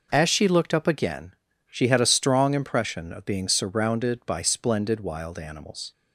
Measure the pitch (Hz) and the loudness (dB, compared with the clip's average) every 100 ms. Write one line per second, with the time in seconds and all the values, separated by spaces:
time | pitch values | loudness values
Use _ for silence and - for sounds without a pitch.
0 | _ 135 165 - 202 175 160 160 - 151 | _ 2 4 4 4 4 2 0 0 0
1 | 92 71 85 _ _ _ _ - 123 127 | -2 -4 -12 _ _ _ _ 0 4 4
2 | 120 - 139 131 139 143 135 127 107 - | 4 2 2 2 2 0 -2 -2 -2 -8
3 | 82 95 - 98 92 - 101 107 110 113 | -10 -10 -6 -4 0 -2 0 -2 0 0
4 | 123 120 - 85 87 - 123 107 104 110 | -2 -4 -6 -4 -2 -2 0 0 0 -2
5 | 95 80 82 85 78 76 - - - _ | -4 -6 -8 -10 -12 -12 -14 -14 -16 _
6 | _ | _